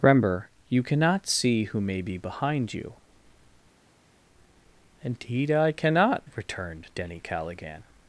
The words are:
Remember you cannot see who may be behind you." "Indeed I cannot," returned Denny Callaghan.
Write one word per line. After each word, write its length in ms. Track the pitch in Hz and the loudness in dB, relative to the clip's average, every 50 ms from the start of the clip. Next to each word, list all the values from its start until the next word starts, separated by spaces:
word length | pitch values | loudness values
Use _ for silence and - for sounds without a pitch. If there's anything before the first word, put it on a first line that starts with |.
Remember 460 | - 135 139 131 113 98 90 90 - - _ _ _ _ | 8 8 8 8 6 4 0 -2 -4 -12 _ _ _ _
you 120 | 123 127 123 | 0 0 0
cannot 440 | - 147 147 156 165 185 196 - | 2 0 2 4 2 2 0 0
see 380 | - - - - 123 117 110 107 | -2 -2 0 2 2 2 2 0
who 160 | - - 110 | -2 -2 -2
may 200 | 101 98 95 92 | -2 -2 -2 -4
be 160 | 90 104 92 | -4 -6 -8
behind 560 | 90 - 92 - - 139 143 151 143 120 104 - | -8 -8 -10 -6 -4 -2 -2 0 -2 -2 -4 -4
you." 200 | - - - - - _ _ _ _ _ - - _ _ - _ _ _ _ _ _ _ _ _ _ _ _ _ _ _ _ _ - - _ _ _ _ - _ _ _ _ _ _ - | -8 -10 -10 -14 -20 _ _ _ _ _ -20 -20 _ _ -20 _ _ _ _ _ _ _ _ _ _ _ _ _ _ _ _ _ -20 -20 _ _ _ _ -20 _ _ _ _ _ _ -6
"Indeed 460 | 131 120 - - - 117 123 143 147 | -6 -6 -6 -6 -4 -2 -2 2 2
I 200 | 151 151 156 160 | 2 4 4 2
cannot," 500 | 156 - - 156 160 170 196 240 269 - - 143 - | 2 2 0 2 4 4 4 4 2 -2 -6 -10 -12
returned 520 | - - - - - 92 85 82 80 - - _ | -12 -10 -8 -8 -8 -8 -8 -10 -14 -16 -10 _
Denny 260 | - 90 85 85 85 | -8 -8 -6 -8 -12
Callaghan. 640 | - - 90 82 80 85 90 90 87 78 78 78 - _ _ _ _ | -8 -6 -6 -4 -4 -6 -10 -12 -12 -14 -14 -16 -18 _ _ _ _